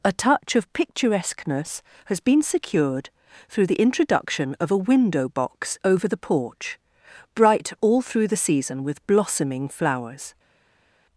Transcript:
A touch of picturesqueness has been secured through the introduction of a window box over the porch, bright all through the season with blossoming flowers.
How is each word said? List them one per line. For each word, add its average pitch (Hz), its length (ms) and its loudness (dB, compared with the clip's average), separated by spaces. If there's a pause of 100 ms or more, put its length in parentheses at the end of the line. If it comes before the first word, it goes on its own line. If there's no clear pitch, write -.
A 196 80 2
touch - 440 0
of 226 180 0
picturesqueness - 1080 -2 (220)
has 190 140 -4
been 285 220 4
secured 143 680 -2 (360)
through 196 200 0
the 185 120 0
introduction 196 800 0
of 170 120 -2
a 196 60 2
window 190 520 2
box - 540 -6
over 190 240 2
the 175 100 -2
porch, - 640 -4 (560)
bright 220 360 4 (100)
all 226 200 4
through 220 280 -2
the 202 140 0
season 135 400 -2
with 143 220 -8
blossoming 139 640 0
flowers. 131 640 -4 (840)